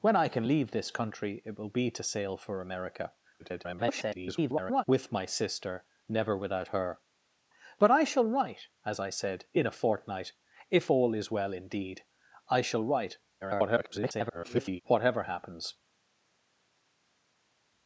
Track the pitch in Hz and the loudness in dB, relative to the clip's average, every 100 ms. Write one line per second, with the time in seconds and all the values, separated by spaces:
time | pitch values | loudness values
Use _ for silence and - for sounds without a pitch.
0 | 214 196 147 123 113 151 120 113 - - | 6 4 4 2 2 2 2 -2 -4 -4
1 | 110 - 104 104 110 104 107 123 127 - | -4 -4 -6 -6 -10 -10 -4 0 0 -2
2 | - 110 98 92 - 95 92 92 92 - | -4 -2 -4 -4 -6 -6 -6 -6 -6 -8
3 | - _ _ _ - 87 87 90 - - | -10 _ _ _ -10 -8 -8 -2 -2 -2
4 | 110 90 90 - 143 147 185 262 - 131 | -4 -4 -4 0 0 0 0 0 2 2
5 | - 104 92 - 104 - 98 90 _ _ | 2 -4 -4 -2 -2 -2 -6 -8 _ _
6 | - 110 107 98 98 95 90 95 92 85 | -2 0 0 0 0 -4 -2 -2 -2 -6
7 | _ _ _ _ _ _ - - 208 269 | _ _ _ _ _ _ -20 4 6 8
8 | 302 - 226 262 185 101 - _ 110 101 | 4 4 2 2 -2 -6 -18 _ -6 -4
9 | 98 - 101 92 - 156 120 - 117 104 | -4 -2 -4 -4 0 0 0 0 0 0
10 | - 95 90 _ _ - - 180 - 135 | -2 -8 -8 _ _ -20 0 2 4 4
11 | 123 110 98 107 98 92 95 104 95 92 | 4 2 -2 -2 -2 -6 -6 -6 -6 -10
12 | _ _ _ - - 127 117 117 113 139 | _ _ _ -20 0 0 2 0 2 0
13 | 98 - _ _ 95 101 98 117 - 101 | -2 -10 _ _ -4 0 4 2 0 -4
14 | 110 107 95 85 85 - - 90 - 117 | -2 -2 -4 -6 -2 -2 -2 -6 2 4
15 | 123 117 95 90 - 85 - - _ _ | 4 2 -4 -6 -8 -10 -12 -12 _ _
16 | _ _ _ _ _ _ _ _ _ _ | _ _ _ _ _ _ _ _ _ _
17 | _ _ _ _ _ _ _ _ | _ _ _ _ _ _ _ _